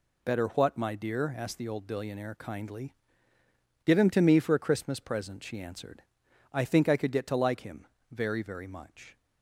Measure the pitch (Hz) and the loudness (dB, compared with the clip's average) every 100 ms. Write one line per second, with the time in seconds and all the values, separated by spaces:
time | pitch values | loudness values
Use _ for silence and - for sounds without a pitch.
0 | _ _ - 120 113 - 139 - 113 107 | _ _ -4 0 0 2 2 0 -6 -4
1 | 110 117 151 120 117 - 117 107 98 104 | -6 -4 -4 -6 -10 -8 -8 -8 -8 -8
2 | 107 101 104 107 - 104 104 104 135 _ | -8 -10 -12 -12 -10 -8 -8 -10 -12 _
3 | _ _ _ _ _ _ _ _ - 165 | _ _ _ _ _ _ _ _ 2 6
4 | 202 190 170 156 - 151 - 147 - 135 | 6 6 6 6 4 0 2 -2 -2 -10
5 | - 110 95 98 - 110 87 - - - | -6 -6 -6 -14 -12 -10 -10 -12 -16 -18
6 | _ _ _ _ _ 143 123 165 151 147 | _ _ _ _ _ -2 4 6 6 2
7 | 143 131 - 127 127 123 104 73 - _ | 2 0 0 0 0 0 -8 -16 -20 _
8 | _ 113 110 110 101 90 95 92 73 - | _ -6 -4 -2 -6 -10 -12 -14 -16 -20
9 | - _ _ _ | -20 _ _ _